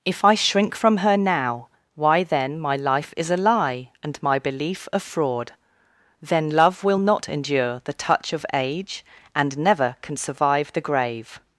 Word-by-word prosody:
If 185 +1 -1
I 205 - +9
shrink 205 -1 +2
from 220 -1 +3
her 205 +1 +3
now, 130 -12 0 0.3
why 155 +3 +3
then 150 -3 -2
my 145 -3 -1
life 140 +2 -1
is 165 0 -4
a 180 - +2
lie 185 - +1
and 150 -2 -9
my 135 -1 +2
belief 145 +7 -5
a 200 - 0
fraud; 135 -10 -3 0.7
then 160 -1 -1
love 165 +5 +4
will 200 0 +3
not 205 +1 +1
endure 135 -4 -2
the - - -6
touch 160 +3 -1
of 165 -2 -5
age 145 +9 -3 0.3
and 140 -1 0
never 145 -8 +2
can 150 - -9
survive 145 +1 0
the - - -2
grave. 125 -7 -3
150 Hz, 170 wpm, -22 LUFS, 135-185 Hz, 0.7 s, I